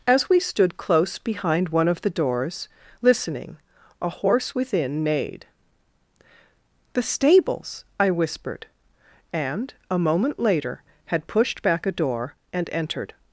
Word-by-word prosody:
As 255 +1 +5
we 365 -1 +7
stood 195 - +1
close 170 +1 +2
behind 185 -6 -1
one 165 +1 +3
of 175 -1 +1
the 205 - +1
doors, 155 -1 -2 0.3
listening, 170 -9 +2 0.4
a 175 - -1
horse 200 +8 +1
within 170 - -1
neighed. 155 -1 -2 1.5
"The 250 - +1
stables!" 325 +10 +3
I 200 -1 +5
whispered, 170 -3 -3 0.7
and, 165 - -3 0.2
a 180 - +1
moment 175 - +1
later, 195 -10 0 0.2
had 165 -2 -2
pushed 230 +4 +1
back 165 0 +2
a 195 - +1
door 130 -7 -3 0.2
and 175 -2 -2
entered. 165 -1 -4
175 Hz, 130 wpm, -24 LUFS, 160-220 Hz, 1.5 s, we